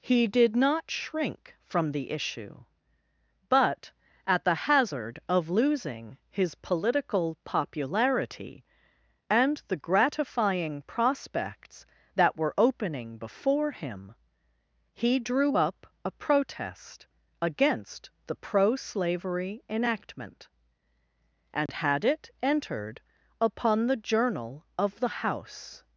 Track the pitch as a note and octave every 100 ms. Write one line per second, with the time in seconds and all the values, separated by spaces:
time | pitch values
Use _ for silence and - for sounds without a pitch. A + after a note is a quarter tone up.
0 | - B3 A#3 B3 A#3 A3 C#4 D#4+ - -
1 | - D#4 A#3+ - - _ _ F3 D#3 C#3+
2 | C3 G#2+ - - G2+ E2+ - _ _ _
3 | _ _ _ _ _ C4+ G3 - - _
4 | _ _ - F3+ - D#3+ - C#4+ A#3+ C3+
5 | A2 A#2+ - F3+ D#3+ F#3+ C#4+ D4 D#3 A2+
6 | A2+ B2+ _ - F3+ - - F3 G3+ C#4
7 | - G3 E3 D#3+ - F3 C#3+ D3+ C3+ F#3+
8 | C4 B3 A#2+ - G2+ - _ _ _ _
9 | _ _ _ A3 C4+ D4 _ E3 - F#3+
10 | C4 - C#4+ - G#3 F#3 D#3+ C#3+ - -
11 | A#3 C4+ - D3 G2+ - - - - _
12 | _ - F3 - D#3 - B3 - F#3+ C#3+
13 | A2+ A2+ A2 - C4+ C#4+ D4+ - C#3 F#2+
14 | G2 - _ _ _ _ _ _ _ -
15 | A#3+ C4 A#3 B3+ C#4+ A#3 D#3+ - - _
16 | - _ - C#4+ C#4 - G2+ F#2 - -
17 | - _ _ _ E3+ D3 C#4 A2 G2+ -
18 | - _ - C3 - G3+ G3+ B3+ - G#3
19 | F3 F3 F#3 F3+ F#3 G#3+ - A3 A#3+ A3
20 | - - G2+ - - _ _ _ _ _
21 | _ _ _ _ _ - D3+ - D3+ C#3+
22 | G#3+ D#4 - _ C4 D4+ - A#2 G#2 A#2
23 | _ _ _ _ A3+ - A#3 A3 A#3 C4
24 | - A3 B3 E3 A#2 C#3+ _ - G3+ -
25 | A#3+ - G3 - - - - - _